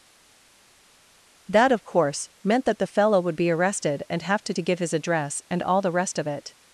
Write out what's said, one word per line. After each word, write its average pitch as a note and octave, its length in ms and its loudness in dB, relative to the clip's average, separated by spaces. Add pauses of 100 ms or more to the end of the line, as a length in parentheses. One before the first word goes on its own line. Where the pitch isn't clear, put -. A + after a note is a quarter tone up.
(1500)
"That, A#3 220 6
of A3 140 0
course, D3 420 0 (160)
meant A3+ 220 2
that A3 120 0
the F#3+ 100 -2
fellow G#3 340 4
would E3+ 160 -4
be E3+ 120 0
arrested E3 600 -2
and E3+ 120 -4
have G3 240 -2
to G3 80 -6
to F#3 120 -2
give F3 160 0
his E3+ 160 -2
address D#3 540 -4
and F3 120 -2
all F#3+ 220 0
the F#3+ 80 -2
rest F3+ 260 -2
of D3+ 100 -4
it?" - 280 -10 (200)